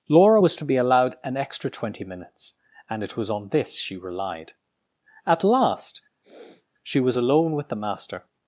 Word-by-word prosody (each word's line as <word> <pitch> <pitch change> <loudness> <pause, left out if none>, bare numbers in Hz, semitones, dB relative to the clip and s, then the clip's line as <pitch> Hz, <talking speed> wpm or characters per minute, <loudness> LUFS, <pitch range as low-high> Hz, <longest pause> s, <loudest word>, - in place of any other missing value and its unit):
Laura 200 +8 +8
was 180 -5 +5
to 155 - -9
be 135 - +1
allowed 125 0 +3
an 130 0 -6
extra 135 0 -5
twenty 105 -5 -8
minutes, 90 -2 -12 0.4
and 110 -1 -6
it 100 - -9
was 115 -1 -3
on 105 -1 -6
this - - 0
she 95 - -3
relied. 90 -3 -8 0.7
At 165 +1 +2
last, 255 - +2 0.8
she 140 - -1
was 125 -1 +2
alone 145 +7 +3
with 145 -1 -4
the - - -6
master. 105 -2 -7
125 Hz, 170 wpm, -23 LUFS, 105-150 Hz, 0.8 s, Laura